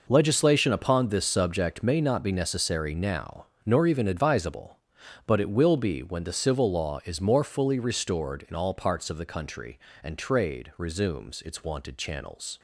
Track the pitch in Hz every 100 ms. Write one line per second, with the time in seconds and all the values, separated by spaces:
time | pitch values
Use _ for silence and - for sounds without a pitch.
0 | - 135 156 143 151 147 139 95 - 131
1 | 120 98 - 104 90 87 87 - 110 160
2 | 147 117 101 92 80 92 - 82 76 78
3 | 101 80 - - - _ - 123 170 139
4 | 104 90 147 127 82 - - _ _ _
5 | - - - 107 101 104 165 156 113 69
6 | 65 85 85 - 135 127 117 87 76 71
7 | - 80 98 131 147 - 135 135 117 -
8 | - 85 69 71 - 82 92 92 95 87
9 | - 78 85 - 73 - 58 60 - -
10 | 78 78 - 131 87 64 55 - 85 82
11 | 101 69 - - - - 80 78 - 67
12 | - 71 50 50 - -